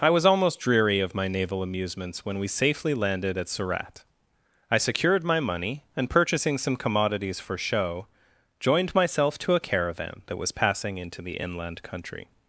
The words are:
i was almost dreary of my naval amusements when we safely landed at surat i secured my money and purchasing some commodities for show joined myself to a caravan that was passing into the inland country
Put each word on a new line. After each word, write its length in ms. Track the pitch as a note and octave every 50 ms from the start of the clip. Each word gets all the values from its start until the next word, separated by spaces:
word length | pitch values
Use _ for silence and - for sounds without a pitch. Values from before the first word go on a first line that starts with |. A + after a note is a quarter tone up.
| D3
i 60 | D#3+
was 160 | E3+ E3+ D#3+
almost 340 | F#3+ F#3+ G3 F#3+ E3+ - -
dreary 400 | - B2 A#2+ A2+ A2 G#2+ G2+ G2
of 140 | F#2+ F2+ -
my 140 | F#2+ F#2+
naval 340 | F#2+ F#2+ F#2+ F#2+ F2 G2 F#2+
amusements 640 | F#2 F#2 F#2 F#2 F#2 F2+ - F#2+ F#2 F2+ F2 - -
when 140 | G#2+ G2 G2
we 80 | G2
safely 480 | G2 - - C3 D3 D3 - - D#3 D3
landed 420 | A#2+ G#2 G2 G2 F#2 F#2 F#2+ F2+
at 100 | F#2 F2
surat 560 | - - - G2+ F#2 F2 F2 - - _ - _ _ _ _ _ _ _ _ _ _ _ _ _ _
i 80 | A2+ A2
secured 440 | - - A2+ - - E3+ F#3+ F#3+ E3
my 160 | F3 E3 E3
money 440 | C#3+ G#2 F2 F2 F2 G#2 C3+ D3 _ _ _
and 140 | B2+ B2+ B2
purchasing 480 | - E3+ E3+ - E3+ D3+ - D#3+ C#3+
some 180 | C3 - C#3+ C3
commodities 640 | B2 - A#2+ G#2 G#2 G#2+ G#2 G#2 G2 G2+ F#2+ F#2 -
for 160 | - - G2
show 520 | F2+ - - - G#2+ F#2+ F2 E2+ F2 G2 _ _ _ _ _ _ _ _ _ _ _
joined 340 | - C3 C#3+ F3 F#3 F3+ -
myself 440 | F#3+ F3+ E3+ - - C#3+ D3 - -
to 160 | - - F3+
a 40 | E3+
caravan 600 | - - - F#2 F2 F2 E2 - E2 E2+ F2 - - -
that 100 | F2+ F#2
was 140 | F2 F#2+
passing 440 | - - A2+ G#2 F#2+ - - G#2 G2
into 240 | F#2 F2+ E2+ - -
the 160 | F2 F2+ E2+
inland 460 | - E2 F2+ F2 E2+ E2+ E2+ E2+ -
country 460 | - - - F#2 - - - - - _ _ _ _